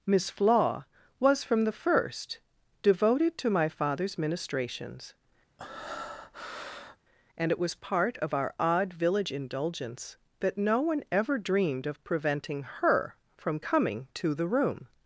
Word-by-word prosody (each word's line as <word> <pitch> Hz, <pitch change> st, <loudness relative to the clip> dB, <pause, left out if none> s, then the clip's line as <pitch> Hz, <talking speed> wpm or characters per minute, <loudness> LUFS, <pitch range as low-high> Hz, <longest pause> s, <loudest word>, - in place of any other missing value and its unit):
Miss 195 Hz, -2 st, +3 dB
Flaw 225 Hz, +3 st, +3 dB, 0.3 s
was, 275 Hz, +1 st, +5 dB
from 225 Hz, -3 st, +2 dB
the 220 Hz, -, +1 dB
first, 345 Hz, -, 0 dB, 0.4 s
devoted 235 Hz, -, +4 dB
to 235 Hz, -, 0 dB
my 160 Hz, -5 st, +3 dB
Father's 155 Hz, +6 st, -2 dB
ministrations, 140 Hz, -, -4 dB, 2.2 s
and 165 Hz, 0 st, 0 dB
it -, -, 0 dB
was 175 Hz, -1 st, -1 dB
part 195 Hz, +5 st, -1 dB
of 155 Hz, -1 st, -3 dB
our 135 Hz, -1 st, -1 dB
odd 180 Hz, +3 st, +2 dB
village 175 Hz, +1 st, 0 dB
indulgence 135 Hz, -1 st, -6 dB, 0.2 s
that 190 Hz, 0 st, -1 dB
no 215 Hz, +5 st, +3 dB
one 315 Hz, -2 st, 0 dB
ever 220 Hz, +10 st, +2 dB
dreamed 185 Hz, -10 st, 0 dB
of 150 Hz, 0 st, -6 dB
preventing 145 Hz, -3 st, -2 dB
her 330 Hz, -, +1 dB, 0.2 s
from 155 Hz, -3 st, -3 dB
coming 150 Hz, -, 0 dB
to 160 Hz, -4 st, 0 dB
the 170 Hz, +2 st, -2 dB
Room. 265 Hz, +6 st, 0 dB
180 Hz, 130 wpm, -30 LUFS, 150-220 Hz, 2.2 s, was